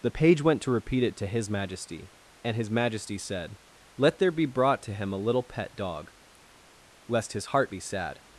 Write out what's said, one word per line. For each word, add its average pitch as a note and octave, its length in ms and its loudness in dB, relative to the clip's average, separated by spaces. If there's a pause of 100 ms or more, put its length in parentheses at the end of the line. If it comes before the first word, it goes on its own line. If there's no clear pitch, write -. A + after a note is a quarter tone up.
The A#2+ 100 0
page D#3+ 320 6
went D3 200 4
to C3 100 0
repeat B2 320 2
it G2 140 0
to G#2 80 -4
his G#2 240 -2
majesty. F#2+ 600 -6 (340)
And A2 120 -2
his A2 140 -2
majesty A2 480 -2
said," F#2+ 400 -8 (400)
Let C#3 200 4
there F#3 140 4
be D#3+ 140 0
brought C3 380 2
to G2+ 100 -8
him G2 180 -4
a G2 60 -2
little A#2+ 260 0
pet - 320 -8
dog, E2+ 360 -8 (960)
lest A#2 260 -2
his G2+ 140 -6
heart C#3 260 2
be F#2+ 100 -8
sad." F2 420 -6 (180)